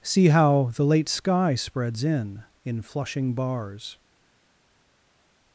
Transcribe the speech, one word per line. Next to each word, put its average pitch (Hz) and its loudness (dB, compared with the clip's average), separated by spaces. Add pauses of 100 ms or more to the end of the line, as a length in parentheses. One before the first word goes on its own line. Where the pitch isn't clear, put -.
See 185 4
how 143 4
the 147 0
late 156 2
sky 180 0
spreads 117 -6
in 110 -4 (220)
in 117 -6
flushing 131 -6
bars! 120 -8 (1600)